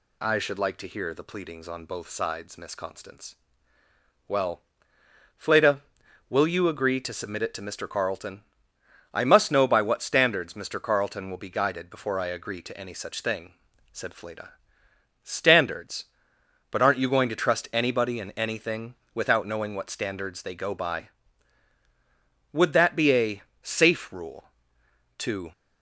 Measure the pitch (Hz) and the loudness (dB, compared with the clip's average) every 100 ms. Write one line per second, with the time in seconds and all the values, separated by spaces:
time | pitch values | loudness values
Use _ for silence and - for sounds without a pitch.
0 | _ _ 110 110 - 98 98 92 92 107 | _ _ -2 -2 -2 -2 -2 -4 -10 -6
1 | 87 80 - 107 87 82 85 85 82 90 | -6 -6 -12 -12 -12 -12 -12 -12 -8 -10
2 | 82 - 85 80 85 - 85 - 82 - | -8 -4 -4 -4 -10 -16 -16 -12 -12 -14
3 | - - - _ _ _ _ _ _ _ | -20 -18 -20 _ _ _ _ _ _ _
4 | _ _ _ 101 92 87 _ _ _ _ | _ _ _ -2 0 -4 _ _ _ _
5 | _ _ _ _ - 156 151 139 _ _ | _ _ _ _ 4 6 6 2 _ _
6 | _ _ _ 127 156 180 175 147 131 131 | _ _ _ 2 4 4 2 2 0 0
7 | 127 107 104 104 113 - 101 - 95 101 | -4 -8 -6 -4 -4 -4 -10 -8 -4 0
8 | 95 95 104 98 _ _ _ _ _ _ | 0 -2 -8 -12 _ _ _ _ _ _
9 | _ - 127 170 - 139 131 117 107 117 | _ -2 6 6 6 2 6 4 2 -2
10 | - 139 127 101 87 107 98 101 - 104 | 0 2 2 0 -8 -12 -8 -8 0 0
11 | 101 104 95 92 95 107 101 87 87 - | 0 -6 -8 -8 -6 -2 -2 -4 -14 -10
12 | 107 95 90 87 107 90 - - 92 87 | -4 -4 -4 -6 -8 -10 -12 -12 -12 -10
13 | 87 - 120 98 87 _ _ _ _ - | -10 -8 -6 -6 -10 _ _ _ _ -12
14 | 90 - 85 82 - _ _ _ _ _ | -12 -12 -16 -16 -18 _ _ _ _ _
15 | _ _ - - 165 165 127 82 - - | _ _ -12 2 6 8 6 -6 -10 -14
16 | - _ _ _ _ _ _ 110 131 131 | -16 _ _ _ _ _ _ 4 4 4
17 | 131 135 127 107 - 110 - 117 123 123 | 2 2 2 0 0 0 -2 -2 0 0
18 | 120 120 95 - 110 110 117 110 113 - | -2 -2 -8 -6 -4 -4 -6 -6 -8 -16
19 | _ 117 113 117 98 110 107 101 - - | _ -6 2 2 2 -2 -2 -4 -8 -6
20 | 101 98 98 87 95 90 95 95 87 82 | -6 -4 -8 -8 -10 -6 -6 -4 -4 -6
21 | - _ _ _ _ _ _ _ _ _ | -8 _ _ _ _ _ _ _ _ _
22 | _ _ _ _ _ 147 170 156 175 160 | _ _ _ _ _ 2 4 6 4 4
23 | 147 127 110 101 _ _ - - 165 156 | 4 6 2 -2 _ _ -10 4 4 4
24 | - 92 80 65 _ _ _ _ _ _ | -6 -10 -10 -12 _ _ _ _ _ _
25 | _ - - 101 82 _ _ _ | _ -8 -4 -4 -6 _ _ _